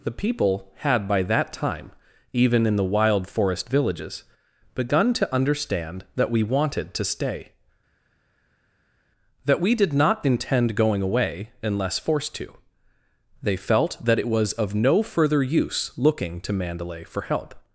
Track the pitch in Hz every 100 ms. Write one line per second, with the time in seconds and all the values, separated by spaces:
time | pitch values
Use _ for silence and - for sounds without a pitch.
0 | - 117 208 240 101 95 - - 147 120
1 | 98 101 92 117 - - 143 80 - -
2 | _ _ _ 123 123 117 113 104 95 104
3 | 110 104 92 - 98 92 - 135 120 80
4 | 82 - _ _ _ _ _ - 123 147
5 | 233 240 202 131 135 143 - 92 80 90
6 | - - 120 117 110 135 151 - 87 -
7 | 98 - 135 85 - _ _ _ _ _
8 | _ _ _ _ _ _ _ _ _ _
9 | _ _ _ _ - - 185 226 185 139
10 | 156 220 139 120 - 127 117 107 110 101
11 | 95 117 95 82 110 - 107 101 95 -
12 | - 151 - - - - _ _ _ _
13 | _ _ _ - 117 95 - 120 165 -
14 | 117 113 117 110 107 - 101 104 123 180
15 | 214 - 151 147 127 151 - - - -
16 | 139 151 85 87 - 98 87 85 87 82
17 | 85 101 - 127 - - _